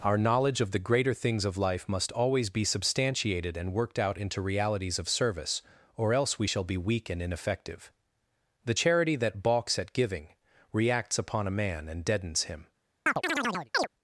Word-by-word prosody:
Our 100 0 +3
knowledge 125 +4 +3
of 100 - 0
the 105 - 0
greater 120 +7 +3
things 110 -3 -1
of 100 -1 -2
life 95 -2 -1
must 95 -3 -1
always 125 0 +2
be 105 +3 -1
substantiated 100 -3 +1
and 90 +2 -5
worked 115 -2 -2
out 95 +1 +1
into 100 -1 -5
realities 95 -1 -1
of - - -4
service, - - +1 0.3
or 110 +1 +1
else 135 -2 +2
we 105 - 0
shall 100 0 +1
be 95 +1 -3
weak 110 +4 -2
and 85 -1 -4
ineffective. 85 -2 -6 0.7
The 115 - -1
charity 170 +3 +4
that 110 -7 -2
balks 120 0 +2
at - - -6
giving, 95 - -1 0.4
reacts 115 +1 +2
upon 105 -3 -2
a 95 - -3
man 90 -7 -3
and 85 +2 -9
deadens 90 -5 +1
him. - - -11
105 Hz, 170 wpm, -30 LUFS, 95-120 Hz, 0.7 s, charity